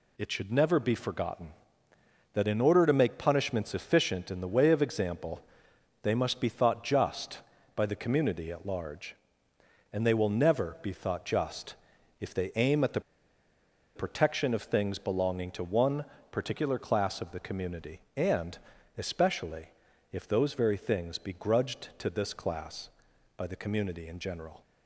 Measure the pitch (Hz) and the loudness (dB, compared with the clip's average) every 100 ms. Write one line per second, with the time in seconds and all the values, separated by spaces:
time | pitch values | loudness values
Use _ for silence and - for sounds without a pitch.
0 | _ - 104 - 98 123 160 170 120 113 | _ -10 -8 -6 0 2 4 2 2 -2
1 | - 90 87 - 82 - _ _ _ _ | -2 -4 -6 -6 -14 -18 _ _ _ _
2 | _ _ _ 104 104 107 135 180 165 139 | _ _ _ -2 0 4 6 8 8 6
3 | 120 - - 143 - 117 - 95 - 165 | 4 4 2 2 2 -2 -2 -6 4 4
4 | - 92 90 90 90 113 151 156 139 - | 4 -4 -6 -6 0 4 4 4 2 0
5 | 92 85 80 - - - _ _ _ _ | -2 -2 -6 -8 -12 -20 _ _ _ _
6 | 104 113 127 - 120 - 120 110 - 139 | 0 2 0 0 -2 2 2 2 0 2
7 | 98 - - - - _ _ - 104 101 | 2 -2 -12 -14 -20 _ _ -2 -2 -2
8 | 117 139 139 82 82 82 95 92 78 80 | 0 0 0 -2 -8 -8 -6 -4 -6 -10
9 | - - _ _ _ _ _ _ _ 107 | -16 -18 _ _ _ _ _ _ _ 0
10 | 113 113 107 104 151 131 85 - 101 90 | 2 4 2 4 4 2 -2 -4 -8 -4
11 | 101 87 - 104 80 - - - _ _ | -4 -4 0 -2 -2 -8 -14 -18 _ _
12 | _ _ 98 - 95 110 127 147 131 - | _ _ -6 -4 -2 2 2 2 2 -2
13 | - _ _ _ _ _ _ _ _ - | -6 _ _ _ _ _ _ _ _ -8
14 | 117 - 151 - 135 113 - 107 101 92 | -8 2 0 2 0 0 0 0 0 -2
15 | - 92 92 90 90 - 87 107 131 143 | -2 0 0 -2 -6 -6 -2 2 2 0
16 | 147 - _ - - - 151 127 - 110 | -8 -18 _ -6 -4 -4 -2 -2 0 0
17 | 98 - 87 90 - 95 90 85 - 98 | 0 -4 -10 -10 -6 -4 -4 -6 -10 -16
18 | _ - 185 110 85 - - - _ - | _ -4 0 0 -4 -12 -20 -20 _ -10
19 | - - 185 - 85 80 78 _ _ _ | -8 0 0 0 -8 -10 -14 _ _ _
20 | _ 92 - 107 139 - 113 101 - 101 | _ -10 0 0 2 2 0 0 0 -2
21 | 85 - 98 87 104 113 131 - - - | -2 -8 -10 -6 2 2 2 -8 -14 -6
22 | 101 90 104 - 95 80 76 - - _ | -6 -4 -6 -4 -6 -6 -10 -14 -16 _
23 | _ _ _ - 90 92 104 107 98 85 | _ _ _ -10 -10 -8 -4 -2 -2 -6
24 | 82 87 95 87 80 80 _ _ | -12 -8 -8 -8 -12 -16 _ _